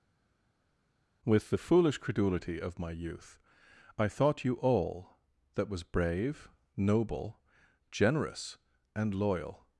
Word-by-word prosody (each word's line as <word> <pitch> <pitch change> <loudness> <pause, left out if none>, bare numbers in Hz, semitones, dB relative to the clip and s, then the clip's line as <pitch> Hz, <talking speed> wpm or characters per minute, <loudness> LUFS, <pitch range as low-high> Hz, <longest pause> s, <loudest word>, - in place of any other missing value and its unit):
With 105 -1 +3
the - - +2
foolish 170 -5 +5
credulity 90 -5 -1
of 90 +1 -7
my 85 -1 -6
youth, 85 0 -10 0.6
I 105 -1 +3
thought 145 +7 +2
you 125 -2 +1
all 115 -8 0 0.4
that 100 +3 -2
was 95 -4 -6
brave, 90 - -2 0.3
noble, 105 +1 0 0.5
generous, - - +1 0.4
and 105 -1 -1
loyal." 95 -2 -2
105 Hz, 110 wpm, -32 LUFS, 90-120 Hz, 0.6 s, foolish